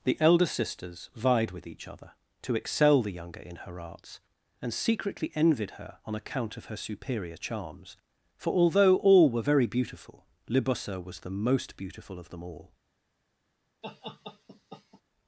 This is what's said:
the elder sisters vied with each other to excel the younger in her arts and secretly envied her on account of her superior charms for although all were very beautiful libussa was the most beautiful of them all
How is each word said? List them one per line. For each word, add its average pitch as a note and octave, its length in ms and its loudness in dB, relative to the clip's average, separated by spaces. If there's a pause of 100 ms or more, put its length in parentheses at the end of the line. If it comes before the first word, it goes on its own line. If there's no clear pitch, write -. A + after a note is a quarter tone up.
the C3 160 0
elder E3+ 280 6
sisters - 680 -8
vied A2+ 360 2
with E2+ 160 -12
each E2+ 200 -14
other - 260 -16 (280)
to A#2 140 -2
excel C#3+ 480 2
the G#2 80 -4
younger E2+ 300 -12
in F2+ 160 -12
her F2 220 -12
arts E2+ 400 -14 (400)
and - 140 -6
secretly - 600 -4
envied D3 360 2
her F2 340 -14
on G#2+ 100 -6
account A2+ 420 -6
of G#2 100 -14
her A2 100 -10
superior G2+ 600 -6
charms F2 600 -10 (400)
for - 160 -4
although F#3 440 6
all F#3 320 8
were A#2 140 0
very C3+ 240 4
beautiful - 580 -6 (220)
libussa A2+ 560 -2
was F2+ 180 -12
the F#2 100 -10
most A#2 440 -2
beautiful F#2+ 440 -12
of F2 100 -14
them F2 160 -12
all E2+ 260 -14 (2500)